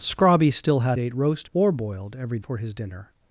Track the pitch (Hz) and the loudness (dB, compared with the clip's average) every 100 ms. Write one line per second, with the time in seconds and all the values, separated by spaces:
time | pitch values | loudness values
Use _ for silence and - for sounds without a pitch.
0 | - - 185 175 156 - - 139 123 123 | -8 4 6 6 4 2 0 2 2 0
1 | 120 123 147 156 - 175 202 143 107 95 | -2 0 0 -2 -4 2 2 2 -4 -8
2 | 101 123 123 117 - 117 110 104 104 92 | -10 -10 -6 -6 -6 -8 -6 -8 -10 -10
3 | 98 _ _ | -18 _ _